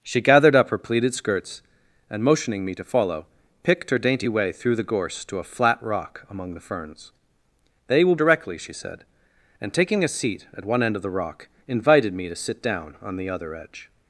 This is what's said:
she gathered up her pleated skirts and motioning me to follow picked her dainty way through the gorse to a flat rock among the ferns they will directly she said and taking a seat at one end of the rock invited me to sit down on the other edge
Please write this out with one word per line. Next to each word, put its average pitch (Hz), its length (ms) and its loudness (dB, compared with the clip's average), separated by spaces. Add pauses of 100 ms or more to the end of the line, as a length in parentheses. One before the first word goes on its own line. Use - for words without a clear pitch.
she - 180 0
gathered 143 340 8
up 127 140 4
her 110 80 -2
pleated 117 360 0
skirts - 480 -4 (480)
and 107 140 -6
motioning 120 420 0
me 95 100 -6
to 92 80 -12
follow 90 440 -2 (360)
picked - 280 0
her 127 80 2
dainty 127 280 0
way 107 240 0
through 120 240 0
the 110 80 -2
gorse 92 420 -4
to 98 120 -8
a 87 60 -6
flat 120 400 0
rock 104 460 -6
among 92 260 -10
the 82 120 -18
ferns 80 440 -12 (720)
they 147 180 4
will 180 120 4
directly 156 420 0
she - 160 -14
said - 320 -12 (560)
and 107 100 -6
taking 185 320 2
a 151 60 0
seat - 380 -4 (100)
at 95 80 -14
one 120 180 2
end 110 140 0
of 92 60 -6
the 98 80 -4
rock 87 380 -6 (180)
invited 120 480 4
me 92 140 -6
to 85 80 -10
sit - 260 -8
down 87 400 -6
on 98 140 -8
the 92 120 -6
other 82 280 -8
edge - 340 -18 (200)